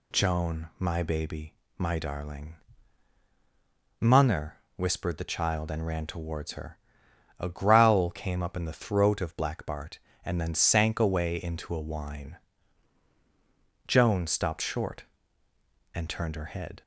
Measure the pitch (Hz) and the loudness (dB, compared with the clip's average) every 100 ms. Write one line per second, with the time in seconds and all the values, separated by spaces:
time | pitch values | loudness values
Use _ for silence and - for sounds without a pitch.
0 | _ - 95 90 85 80 80 _ 90 85 | _ 0 2 2 0 -4 -8 _ -2 0
1 | 82 80 78 80 76 _ _ - 87 82 | 0 -2 -2 -6 -10 _ _ -6 -2 -2
2 | 78 71 73 71 76 80 _ - _ _ | -4 -6 -8 -10 -12 -14 _ -20 _ _
3 | _ _ _ _ _ _ _ _ _ _ | _ _ _ _ _ _ _ _ _ _
4 | 113 127 135 85 76 - _ - 90 - | 6 8 6 2 -4 -14 _ -4 -2 0
5 | 90 80 - - 82 80 78 78 80 80 | -2 -2 -6 -2 -2 -2 -4 -4 -2 -4
6 | 78 85 80 78 73 - 76 - _ _ | -4 -8 -6 -6 -8 -10 -12 -16 _ _
7 | _ _ _ _ 87 85 98 113 113 104 | _ _ _ _ -8 0 6 8 8 6
8 | 87 - 95 90 87 90 82 - - 101 | 2 -2 -4 -2 -2 -4 -6 -8 -2 4
9 | 104 104 85 - 76 76 - 73 76 - | 4 2 -4 -4 -6 -4 -8 -8 -8 -16
10 | _ _ - 87 82 80 - 110 110 110 | _ _ -4 -2 -2 0 2 4 2 2
11 | 107 92 85 85 87 85 - 82 78 78 | 2 2 0 -2 -4 -6 -4 -6 -4 -6
12 | 73 73 71 82 _ _ _ _ _ _ | -6 -10 -12 -16 _ _ _ _ _ _
13 | _ _ _ _ _ _ _ _ - 127 | _ _ _ _ _ _ _ _ 2 6
14 | 120 95 85 - 82 80 - 123 107 - | 6 4 0 0 -2 -2 -6 -4 -6 -8
15 | - _ _ _ _ _ _ _ _ 87 | -18 _ _ _ _ _ _ _ _ -8
16 | 80 - 82 78 78 92 85 85 | -6 -4 -6 -6 -8 -8 -10 -12